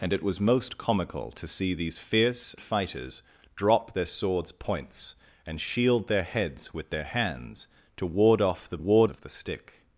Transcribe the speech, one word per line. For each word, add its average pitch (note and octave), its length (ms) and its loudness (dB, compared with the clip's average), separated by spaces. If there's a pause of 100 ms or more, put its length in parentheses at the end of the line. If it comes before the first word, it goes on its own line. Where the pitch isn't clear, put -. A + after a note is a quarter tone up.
And F#2 100 0
it G2 120 0
was F#2 160 0
most A#2 400 2
comical E2+ 540 -2
to - 140 -8
see F#2 280 0
these E2 240 -4
fierce A#2 600 0
fighters E2+ 640 -4 (320)
drop G#2+ 380 4
their F2+ 120 0
swords' F#2 460 -2
points - 640 -6 (320)
and D#2 120 -6
shield B2 480 0
their G2+ 160 2
heads E2+ 500 -4
with D#2 160 -8
their D#2 140 -4
hands C#2 600 -6 (320)
to F#2 80 -4
ward G2+ 340 6
off F#2 300 0
the F2 80 -6
ward G#2 340 6
of G#2 120 -8
the - 100 -16
stick. - 540 -10 (140)